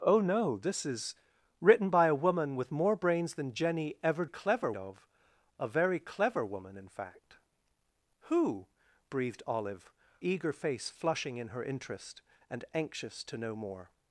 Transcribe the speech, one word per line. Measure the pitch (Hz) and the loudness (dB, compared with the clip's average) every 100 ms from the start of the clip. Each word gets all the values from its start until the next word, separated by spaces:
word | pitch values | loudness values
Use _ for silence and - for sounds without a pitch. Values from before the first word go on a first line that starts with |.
"Oh, | 180 214 | 6 6
no; | 185 214 196 104 | 4 2 0 0
this | 147 196 | -2 -4
is | 151 117 - - _ _ _ _ | -4 -6 -8 -12 _ _ _ _
written | 170 220 190 | 6 8 6
by | 175 165 | 6 6
a | |
woman | 143 175 175 143 | 6 4 2 0
with | 131 127 | -2 -4
more | 147 190 | 2 2
brains | 208 175 170 170 | 2 2 2 0
than | - 135 | -4 -6
Jenny | 110 165 165 151 - | -2 -2 0 -4 0
ever | 160 156 165 | 0 0 -4
clever | - 196 233 139 101 | -4 0 0 0 -4
of. | 95 95 _ _ _ _ _ - | -8 -14 _ _ _ _ _ -8
A | 123 | -2
very | 151 185 175 | 2 2 0
clever | - - 220 180 | -4 0 0 2
woman | 107 98 95 98 | -4 -6 -8 -14
in | 95 | -14
fact." | - 95 - _ - _ _ _ _ _ _ _ _ - | -10 -10 -12 _ -20 _ _ _ _ _ _ _ _ 0
"Who?" | 339 294 101 92 _ _ _ _ | 2 2 0 -10 _ _ _ _
breathed | 135 127 110 | -2 -2 -4
Olive, | - 113 101 95 - _ _ _ | -2 -2 -2 -6 -14 _ _ _
eager | 180 185 160 | -2 0 -2
face | - 160 123 - | -2 -4 -4 -6
flushing | - 170 156 147 120 | -2 -2 0 -4 -6
in | 113 | -8
her | 123 | -6
interest | 117 135 - 101 - - _ _ _ | -6 -6 -6 -10 -12 -18 _ _ _
and | 127 - | -10 -4
anxious | 160 156 - 117 - | -4 -4 -6 -10 -10
to | - 113 | -10 -6
know | 113 | -6
more. | 110 104 92 90 _ _ | -4 -6 -8 -14 _ _